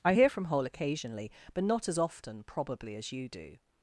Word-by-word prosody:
I 180 +1 +7
hear 255 +7 +10
from 205 -8 -4
hole 140 -5 +2
occasionally, 130 -7 -4 0.2
but 180 +1 +1
not 225 -1 +2
as 170 -2 +1
often, 110 -10 -2
probably, 130 -8 -5
as 105 0 -6
you 130 -1 -6
do. 80 -7 -13
140 Hz, 205 wpm, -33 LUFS, 110-180 Hz, 0.2 s, hear